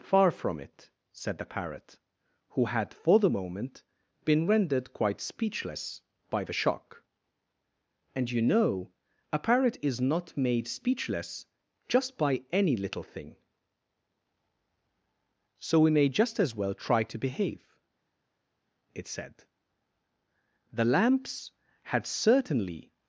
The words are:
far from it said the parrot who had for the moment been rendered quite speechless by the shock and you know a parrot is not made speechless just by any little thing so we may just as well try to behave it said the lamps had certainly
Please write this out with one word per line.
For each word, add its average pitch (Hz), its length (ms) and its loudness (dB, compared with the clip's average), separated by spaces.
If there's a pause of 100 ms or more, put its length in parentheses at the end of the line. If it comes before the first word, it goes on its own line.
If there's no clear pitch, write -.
far 190 300 4
from 85 280 -4
it - 300 -16 (220)
said - 260 -6
the 87 80 -8
parrot - 540 -8 (520)
who 127 140 2
had 113 280 -4
for 190 260 4
the 208 100 4
moment 101 560 -4 (400)
been 156 220 2
rendered 170 480 0
quite 104 260 0
speechless - 840 -8 (280)
by 101 140 -2
the 85 80 -8
shock - 520 -4 (1120)
and 123 140 -2
you 120 120 0
know 120 480 2 (420)
a 156 60 -2
parrot 247 440 0
is 123 180 -2
not 151 360 -2
made 123 300 0
speechless - 800 -4 (420)
just - 300 -2
by 143 240 0 (100)
any 180 240 2
little 95 280 -4
thing 76 320 -14 (2250)
so - 220 2
we 156 100 6
may 147 180 4
just 214 320 0
as 127 160 0
well 98 180 -2
try 113 300 0
to - 140 -8
behave 131 600 -6 (1160)
it - 140 -10
said - 380 -12 (1300)
the 113 120 0
lamps 233 680 0 (340)
had 117 200 -2
certainly 127 880 0 (160)